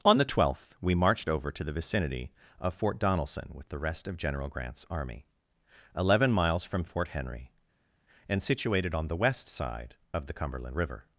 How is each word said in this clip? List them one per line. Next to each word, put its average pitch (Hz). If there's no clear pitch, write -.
On 208
the 139
twelfth 78
we 90
marched 90
over 73
to -
the 73
vicinity 76
of 90
Fort 107
Donelson 92
with 69
the 73
rest 78
of 92
General 69
Grant's 65
army, 65
eleven 107
miles 87
from 90
Fort 85
Henry, 64
and 98
situated 95
on 80
the 82
west 120
side 58
of 76
the -
Cumberland 65
River. 67